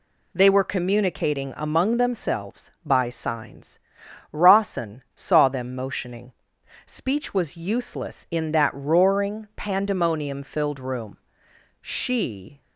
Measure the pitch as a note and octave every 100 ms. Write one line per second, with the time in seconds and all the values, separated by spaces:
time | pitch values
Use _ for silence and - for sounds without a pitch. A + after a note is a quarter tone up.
0 | _ _ _ E3+ G3 G3 F#3+ F#3+ F3+ G#3
1 | G3 - D#3 C#3 C3+ B2+ D3+ D#3 G3+ A#3
2 | B3 A#3+ - A#2 G2+ - - _ D3+ C3
3 | B2 - - A#2 G#2+ G#2 - - _ _
4 | - - _ D3+ F3 G#3+ G#3 - A2 A#2
5 | _ - - E3+ C3+ C3 B2 B2+ C3+ -
6 | B2 A#2+ A2 _ _ _ _ - - -
7 | - C#4+ - G3 E3 E3 E3+ A#3 - C#3+
8 | G#2 - - E3 D#3+ D#3 C#3+ C#3+ C#3 E3+
9 | F#3+ G3 G3+ G#3+ G#3+ - G#3 G3 G3 F#3+
10 | E3+ D#3+ D3 C#3 C#3 D#3 D3 C#3 C3 B2+
11 | G#2+ - _ _ _ _ _ _ - -
12 | - B3+ D#3 G2+ F#2 C#3+ _